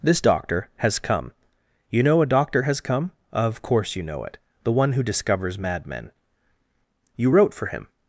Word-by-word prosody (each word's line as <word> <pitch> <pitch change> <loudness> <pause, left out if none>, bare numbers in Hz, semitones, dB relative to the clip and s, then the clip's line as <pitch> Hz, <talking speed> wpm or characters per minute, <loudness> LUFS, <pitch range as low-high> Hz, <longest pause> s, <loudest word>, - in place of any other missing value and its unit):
This 170 +2 +4
doctor - - +1
has - - +1
come. - - -3 0.6
You 120 +2 +2
know 155 +4 +5
a 155 - +3
doctor 130 0 +2
has 140 0 -1
come? 140 +9 -3 0.2
Of 110 0 -2
course, 115 -7 0
you 95 - -6
know 80 -2 -8
it, - - -13 0.3
the 115 - 0
one 135 +3 +3
who 135 - +1
discovers 100 -5 -1
madmen. 90 -4 -7 1.0
You 125 +2 +2
wrote 200 +8 +6
for - - -6
him. - - -9
125 Hz, 180 wpm, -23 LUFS, 95-140 Hz, 1.0 s, wrote